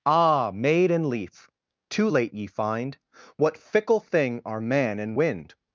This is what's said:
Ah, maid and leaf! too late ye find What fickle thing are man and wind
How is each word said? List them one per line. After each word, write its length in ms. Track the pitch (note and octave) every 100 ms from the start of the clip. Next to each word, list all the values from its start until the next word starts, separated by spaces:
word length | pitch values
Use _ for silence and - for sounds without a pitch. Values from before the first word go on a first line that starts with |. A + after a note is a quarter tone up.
Ah, 480 | C#3+ D#3+ E3 D3 A2+
maid 380 | G2 C3+ E3 F3+
and 160 | E3+
leaf! 420 | D3+ A#2+ F2+ - - _ _ _ _
too 200 | - G#3+
late 260 | C#3+ A#2+
ye 140 | G#2 G2+
find 500 | - G#2+ A2 C3 - _ - - -
What 200 | D3+ -
fickle 420 | - G#3+ G#3+ G#3+
thing 440 | _ E3+ C3 A#2+
are 160 | - A2
man 380 | A2+ C#3 B2 G#2
and 180 | G#2+ A2+
wind 400 | D#3+ G2 D2 - _